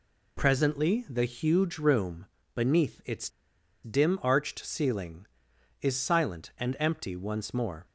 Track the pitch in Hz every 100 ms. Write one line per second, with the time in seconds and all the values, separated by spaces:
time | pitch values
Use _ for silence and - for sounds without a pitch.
0 | _ _ _ - 143 131 147 151 156 226
1 | 233 120 123 - 156 175 190 156 151 127
2 | 92 85 92 _ _ - 120 165 135 -
3 | - 120 - _ _ _ _ _ 117 123
4 | 156 190 127 135 - - - - 143 107
5 | 87 82 101 _ _ _ _ _ 139 127
6 | - 165 127 85 - - 123 135 156 160
7 | 98 90 98 107 104 123 110 80 -